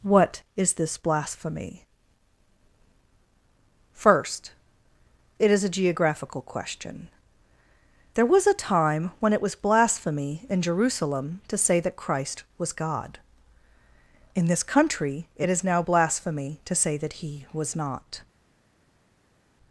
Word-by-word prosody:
What 200 -3 +5
is 190 -2 +3
this 160 -1 -3
blasphemy? 155 -3 -4 2.1
First, - - +3 0.9
it 215 -1 +5
is 205 -1 +4
a 205 - 0
geographical 175 -4 0
question. - - -10 1.1
There 230 0 +5
was 380 +8 +5
a 405 - +8
time 165 - +1
when 220 -1 +3
it 210 - +1
was 200 -2 -1
blasphemy 205 -10 +1
in 190 -3 0
Jerusalem 170 - -1
to 210 - -4
say 180 -3 +5
that 185 0 -4
Christ 135 0 -4
was 170 -2 -3
God. 160 -2 -6 1.2
In 180 -3 +1
this 175 0 +2
country 165 - +1
it 185 - -1
is 185 +1 +1
now 175 -1 +3
blasphemy 160 -4 0
to 180 - -4
say 165 -4 +3
that 155 0 -7
He 145 -4 -11
was 155 -2 -4
not. 145 - -7
175 Hz, 120 wpm, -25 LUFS, 155-195 Hz, 2.1 s, a